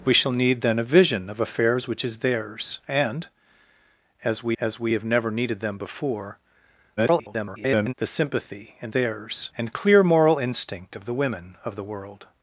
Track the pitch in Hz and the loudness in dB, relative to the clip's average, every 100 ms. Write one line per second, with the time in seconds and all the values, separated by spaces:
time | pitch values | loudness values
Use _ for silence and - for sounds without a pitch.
0 | - 123 139 123 127 127 120 113 117 160 | 4 2 2 2 2 2 0 0 6 6
1 | 170 110 95 107 113 - 117 123 123 110 | 6 2 -6 -4 -4 2 2 2 -2 -4
2 | 123 110 131 120 107 110 - - - 139 | -4 -2 -2 -2 -6 -6 -6 -6 -2 0
3 | 127 139 - _ _ _ _ _ _ _ | 0 -2 -10 _ _ _ _ _ _ _
4 | _ _ - 110 117 117 113 107 117 110 | _ _ -4 -2 -2 -2 -4 -2 -2 -2
5 | 113 117 113 110 123 101 107 101 101 - | 0 0 0 -4 -4 -4 -6 -6 -10 -6
6 | 147 107 98 - _ _ _ _ _ - | -4 -4 -8 -14 _ _ _ _ _ -2
7 | 113 165 117 107 101 101 127 113 107 127 | 2 2 0 -6 -6 -4 0 2 0 -2
8 | - - 147 127 - 104 104 - 117 127 | -2 0 0 -2 -6 -16 -16 -14 -4 -2
9 | 120 107 110 - - - 117 - 202 202 | -2 -4 -6 -4 -4 -6 -8 -2 6 6
10 | 185 165 156 151 123 120 - 90 95 107 | 8 6 6 4 0 -2 -4 -8 -12 -12
11 | 101 123 139 95 90 92 117 101 101 104 | -6 -2 -2 -4 -10 -12 -10 -8 -8 -10
12 | 98 101 - _ | -10 -16 -20 _